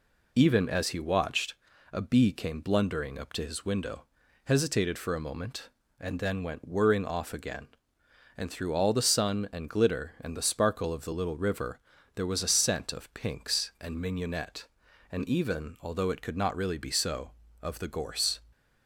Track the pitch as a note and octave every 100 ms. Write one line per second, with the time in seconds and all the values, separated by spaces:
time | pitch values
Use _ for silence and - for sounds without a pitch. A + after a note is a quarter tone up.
0 | _ _ _ A#2+ D#3 A2+ F2+ F2+ - E2+
1 | D#2+ F#2+ - - - - _ - - F#2+
2 | G2 B2 A2+ - F2+ D#2 F2 G2+ G2+ D#2+
3 | C#2+ C2+ C2+ - D2 D#2+ G2 G2 - -
4 | _ _ _ _ - C#3 D#3 A#2+ F2 F2
5 | - E2 D2+ D2 G2+ - - _ _ _
6 | F#2 F#2+ G2 F#2+ F2 D2+ - F#2 G#2+ G#2
7 | F#2 F2 E2 D#2+ D2 C2 - _ _ _
8 | _ _ - - F2+ - F2+ D#2+ G2 A#2+
9 | - - G#2 G2+ G2+ F2 D#2+ G#2 A2+ E2
10 | D2+ - E2 D#2+ - - G#2+ - E2+ E2
11 | E2 E2 F2+ D#2 G2 G2 B1+ - _ -
12 | _ - F2+ F#2 F2 - - F2 - -
13 | - - G2+ C#2+ - - - _ F2 E2
14 | F2+ F#2 F2 E2+ - - - _ _ -
15 | _ F2+ - D#3 C#3+ D#2+ D#2 F2 E2+ E2+
16 | F#2 D#2+ - E2+ G2 E2+ F#2+ D#2+ C2+ -
17 | F#2 C2+ A#1 - - - D2+ D#2 F2 E2
18 | D2+ - - - - _ _ _